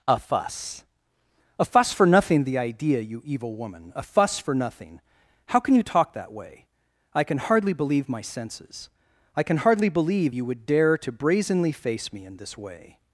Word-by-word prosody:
"A - - +4
fuss! - - -5 0.8
A - - +3
fuss 245 -2 +4
for 195 - +5
nothing 180 -5 +5
the 130 -1 -3
idea, 125 +2 -1
you 115 +1 -11
evil 130 -6 -7
woman. 90 -7 -13
A - - -6
fuss 200 -1 +2
for 145 -7 -4
nothing. 115 -10 -6 0.5
How 245 - +4
can 265 +1 +3
you 240 - +5
talk 165 -4 +1
that - - -12
way! - - -17 0.5
I 150 - +2
can 150 -1 -3
hardly 205 - +2
believe 145 -3 -1
my 125 -4 -6
senses. 115 +1 -12 0.5
I 150 - +1
can 165 +1 0
hardly 215 +3 +3
believe 170 -5 0
you 125 0 -5
would 120 -2 -8
dare 155 +2 +4
to 130 - -8
brazenly 175 - 0
face 115 -5 -6
me 100 -2 -14
in 95 0 -18
this - - -13
way. - - -16
150 Hz, 185 wpm, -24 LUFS, 120-185 Hz, 0.8 s, for